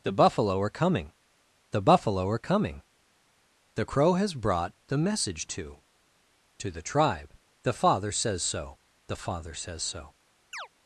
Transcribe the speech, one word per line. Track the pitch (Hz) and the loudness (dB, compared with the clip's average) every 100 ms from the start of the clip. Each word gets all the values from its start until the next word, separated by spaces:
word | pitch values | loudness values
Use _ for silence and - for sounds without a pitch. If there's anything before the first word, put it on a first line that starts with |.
The | 120 | -2
buffalo | 98 180 - 107 95 | 4 4 4 0 2
are | 101 | -2
coming, | - 170 135 76 _ _ _ _ _ _ | 0 2 2 -4 _ _ _ _ _ _
the | 110 | 0
buffalo | 98 180 117 95 92 | 6 6 4 0 0
are | 113 | -2
coming, | - 196 123 69 _ _ _ _ _ _ _ _ _ | 0 0 0 -6 _ _ _ _ _ _ _ _ _
The | - | -4
Crow | 104 135 160 | -2 4 4
has | 180 208 | 4 0
brought | 147 107 87 87 _ _ | 0 0 0 -2 _ _
the | 139 | 0
message | 175 214 - 82 - | 0 0 -2 -4 -8
to | - 73 71 _ _ _ _ _ _ _ _ | -8 -10 -14 _ _ _ _ _ _ _ _
to | 101 | -8
the | 85 | -8
tribe, | - 143 151 80 73 - _ _ | -2 2 2 0 -10 -20 _ _
The | 131 | -4
father | - 180 113 104 | 2 2 2 0
says | - 120 90 | -2 -2 -2
so, | - 92 73 - _ _ | -2 -4 -8 -14 _ _
the | - | -12
father | - - 87 80 | -8 -6 -8 -8
says | 78 - 82 | -12 -10 -8
so. | - 85 76 _ _ _ _ - - _ | -8 -8 -14 _ _ _ _ -14 -14 _